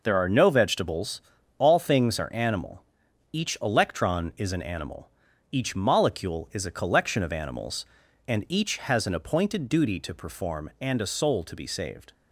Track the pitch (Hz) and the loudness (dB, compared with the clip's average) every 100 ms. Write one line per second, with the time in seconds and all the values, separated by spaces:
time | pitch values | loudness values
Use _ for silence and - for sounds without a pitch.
0 | 113 95 90 110 190 135 101 - 85 82 | 2 2 4 6 6 6 4 0 -2 -4
1 | 107 - _ _ _ _ 143 170 - 139 | -6 -10 _ _ _ _ 6 6 6 4
2 | 120 101 82 113 117 101 - - _ _ | 4 2 -4 -2 0 0 -6 -14 _ _
3 | _ _ _ 156 160 - 110 123 202 - | _ _ _ -6 -6 -4 0 2 2 0
4 | 101 87 82 - 101 90 78 85 73 - | 0 0 -4 -4 -4 -4 -6 -6 -8 -10
5 | - _ _ _ _ 135 110 95 104 190 | -18 _ _ _ _ -4 -4 -2 2 4
6 | 156 - 92 82 82 104 95 - 90 143 | 4 0 -6 -6 -6 -8 -8 -4 0 0
7 | - 113 82 82 73 62 53 - - _ | 2 -2 -2 -4 -6 -8 -8 -10 -12 _
8 | _ _ - 110 - 190 208 - - 120 | _ _ -4 -4 -2 -2 -2 -4 0 0
9 | 104 87 - 156 202 208 123 160 127 87 | 0 -4 -2 0 0 -2 0 2 2 0
10 | - 85 80 - 90 78 76 _ 131 127 | -6 -12 -12 -8 -6 -4 -8 _ -4 -2
11 | 98 - 151 110 - - 67 - 76 50 | -2 0 0 0 -4 -10 -8 -6 -6 -8
12 | - _ _ | -18 _ _